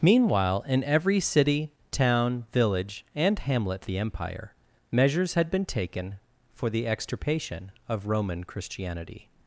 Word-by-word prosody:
Meanwhile, 160 Hz, -, +5 dB
in 130 Hz, 0 st, +2 dB
every 160 Hz, +8 st, +3 dB
city, 150 Hz, -3 st, +3 dB, 0.2 s
town, 120 Hz, -2 st, +2 dB
village, 100 Hz, -5 st, 0 dB
and 190 Hz, +8 st, +2 dB
hamlet 110 Hz, -, -2 dB
the 95 Hz, 0 st, -3 dB
empire, 105 Hz, 0 st, -6 dB, 0.4 s
measures 140 Hz, +9 st, +3 dB
had 165 Hz, -1 st, +3 dB
been 190 Hz, +2 st, 0 dB
taken 90 Hz, -, -5 dB, 0.4 s
for 115 Hz, -, -2 dB
the 115 Hz, +1 st, -2 dB
extirpation 110 Hz, -1 st, -3 dB, 0.2 s
of 105 Hz, -3 st, -3 dB
Roman 100 Hz, -5 st, -1 dB
Christianity. 90 Hz, -3 st, -9 dB
120 Hz, 125 wpm, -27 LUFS, 95-150 Hz, 0.4 s, Meanwhile